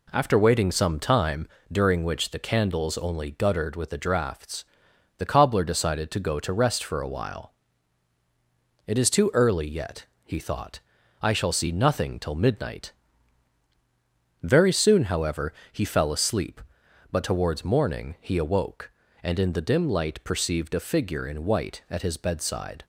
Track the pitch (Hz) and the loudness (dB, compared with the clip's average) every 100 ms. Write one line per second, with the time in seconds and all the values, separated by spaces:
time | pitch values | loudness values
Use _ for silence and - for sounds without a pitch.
0 | _ - - 117 110 117 95 - 92 78 | _ -4 2 6 6 6 2 2 2 0
1 | - 127 80 71 - _ _ 85 98 87 | 2 2 2 -2 -8 _ _ 2 2 2
2 | 82 78 - - - 113 104 85 78 - | 0 -4 -6 -8 -2 0 2 0 -2 -4
3 | 87 82 73 71 101 87 78 82 80 73 | -4 -4 -6 0 0 2 -2 -6 -6 -4
4 | 90 90 69 - - - - _ _ _ | -2 0 -2 -10 -14 -14 -14 _ _ _
5 | _ _ 95 143 143 107 85 82 82 78 | _ _ 2 6 6 4 0 0 -2 -2
6 | 78 104 87 73 - 95 123 - - 78 | -4 -4 -2 -4 -4 0 0 0 -4 -6
7 | 67 67 50 50 - _ _ _ _ _ | -4 -8 -8 -12 -16 _ _ _ _ _
8 | _ _ _ _ _ _ _ _ - 117 | _ _ _ _ _ _ _ _ -4 0
9 | 120 - 208 123 120 87 76 78 67 - | 2 4 4 4 4 4 -2 -6 -8 -12
10 | - _ _ 82 - 76 - - _ _ | -20 _ _ -6 -4 -6 -6 -16 _ _
11 | _ _ 110 107 92 - 82 85 139 - | _ _ 0 0 0 0 -2 2 2 2
12 | 73 60 - 78 120 107 - - - _ | -4 -4 -6 2 2 0 -8 -10 -14 _
13 | _ _ _ _ _ _ _ _ _ _ | _ _ _ _ _ _ _ _ _ _
14 | _ _ _ _ 85 139 190 170 208 208 | _ _ _ _ 4 6 6 4 4 6
15 | 98 85 78 76 71 - - - 101 - | 4 0 -2 -4 -8 -8 -14 -4 0 2
16 | 76 73 - 107 78 - - _ _ _ | 0 0 0 0 -4 -8 -20 _ _ _
17 | _ 95 - 90 87 78 90 131 131 62 | _ -4 0 0 0 -2 0 0 0 -2
18 | 64 - - 90 76 98 - - - _ | -8 -12 -2 -2 2 0 -2 -10 -20 _
19 | _ _ 87 87 95 85 80 156 165 92 | _ _ -2 0 0 0 0 0 2 0
20 | 80 - - 90 - 85 80 87 - 165 | -2 -6 -6 -4 0 -2 -2 -6 -2 -2
21 | 98 73 64 76 85 104 55 - _ 87 | -2 -6 -6 -6 0 0 -2 -12 _ -4
22 | 90 80 90 82 - - 50 50 | -4 -2 -4 -2 -4 -6 -8 -12